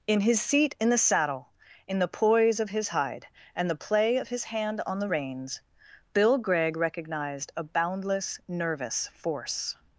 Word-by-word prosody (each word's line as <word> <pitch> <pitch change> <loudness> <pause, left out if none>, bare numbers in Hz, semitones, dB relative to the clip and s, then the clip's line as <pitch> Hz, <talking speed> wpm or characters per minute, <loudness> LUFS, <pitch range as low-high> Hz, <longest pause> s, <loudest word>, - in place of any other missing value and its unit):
In 210 -1 +4
his 225 +1 +4
seat 285 +3 +3
in 225 +1 +3
the 240 - +4
saddle, 140 - +3 0.4
in 190 0 -2
the 180 - +2
poise 225 +3 +4
of 215 -3 -2
his 215 0 -1
hide - - -3 0.3
and 175 0 -1
the 165 - 0
play 215 +8 +2
of 260 - -4
his 245 0 -4
hand 215 -1 -3
on 190 +1 -3
the 205 0 -2
reins 130 -6 -4 0.5
Bill 220 +7 +5
Gregg 170 -8 +1
recognized 155 -4 -4
a 165 - -4
boundless 190 +5 -2
nervous 165 -9 -2
force. - - -4
195 Hz, 170 wpm, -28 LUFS, 160-220 Hz, 0.5 s, Bill